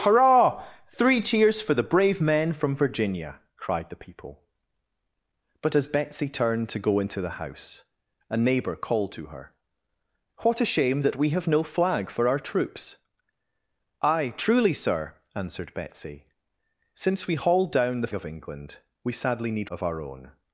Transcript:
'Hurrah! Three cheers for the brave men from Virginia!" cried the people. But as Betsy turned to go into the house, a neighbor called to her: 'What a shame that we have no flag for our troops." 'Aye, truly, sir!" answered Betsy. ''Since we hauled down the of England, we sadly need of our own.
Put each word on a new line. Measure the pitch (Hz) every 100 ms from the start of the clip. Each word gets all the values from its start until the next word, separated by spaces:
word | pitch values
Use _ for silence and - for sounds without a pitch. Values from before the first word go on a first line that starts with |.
'Hurrah! | 208 226 262 254 185 - - - -
Three | - 240 254
cheers | - 220 214 214
for | -
the | 123
brave | 113 175 196 190
men | 156 151 160
from | 156 139
Virginia!" | 135 139 135 104 92 76 - _ _
cried | - 85 -
the | 87
people. | - 85 73 71 _ _ _ _ _ _ _ _ _ _ _ _
But | 156 147
as | 135
Betsy | 143 143 - 143
turned | - 117 113 113
to | 107
go | 107 101
into | 98 -
the | 90 -
house, | 76 67 - - _ _ _ _ _
a | 113
neighbor | 120 131 98 80
called | - 113 98
to | - 73
her: | 71 67 _ _ _ _ _ _ _ _ -
'What | 233 -
a | 247
shame | 165 127 139
that | 139 120
we | 147 170
have | 160
no | 156
flag | 160 - 180 143 95
for | - 120
our | 143
troops." | - 190 143 - - - _ _ _ _ _ _ _ _ _ _
'Aye, | 147 160 135 -
truly, | - 247 220
sir!" | 147 120 82 78 _ _ 104
answered | 90 - 85
Betsy. | - 78 - 78 71 _ _ _ _ _ _ _ -
''Since | 190 190 -
we |
hauled | 160 175 180 185
down | 135 123 123
the | 117
of | 101 82
England, | 78 - 73 73 - _ _
we | 123
sadly | 120 131 117 117
need | 110 101
of | 87
our | 90 82
own. | 71 67 67 _ _